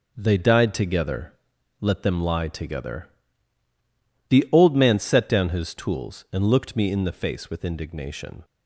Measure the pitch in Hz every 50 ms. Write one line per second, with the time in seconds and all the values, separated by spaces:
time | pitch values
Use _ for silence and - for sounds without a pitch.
0 | _ _ _ 120 101 110 104 95 90 117 113 117 120 110 - - 104 87 90 85
1 | 78 73 67 57 - - _ _ _ _ _ _ _ _ _ _ - 101 95 -
2 | - 101 90 87 85 85 82 82 82 78 - - 80 71 76 65 62 62 60 -
3 | - _ _ _ _ _ _ _ _ _ _ _ _ _ _ _ _ _ _ _
4 | _ _ _ _ _ _ 131 131 143 - - 165 180 175 139 135 131 123 107 101
5 | - - - 127 - - 120 101 92 85 87 90 82 - - - - - 85 67
6 | 60 - 107 - - _ - 95 101 104 120 131 - - - - 208 135 98 101
7 | 95 87 - _ - 82 60 - - - - - - 87 82 76 80 76 85 78
8 | 67 69 - - - 50 50 - 82 _ _ _ _